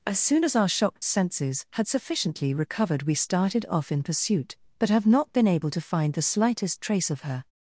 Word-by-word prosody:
As 195 - 0
soon 300 +7 +4
as 310 -6 +1
our 215 -4 +4
shocked 200 +3 0
senses 150 -9 -1
had 225 -2 -2
sufficiently 200 - -2
recovered 155 0 -2
we 155 +1 0
started 195 +8 0
off 160 -3 -2
in 145 -1 0
pursuit, 165 - -1 0.2
but 225 - +1
have 220 +1 +2
not 275 +7 +4
been 245 -3 +5
able 165 -5 +1
to 170 - -3
find 155 -3 -1
the 160 - -3
slightest 210 +1 +1
trace 190 -6 -1
of 145 -3 -5
her." 130 -4 -7
185 Hz, 205 wpm, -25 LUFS, 150-220 Hz, 0.2 s, been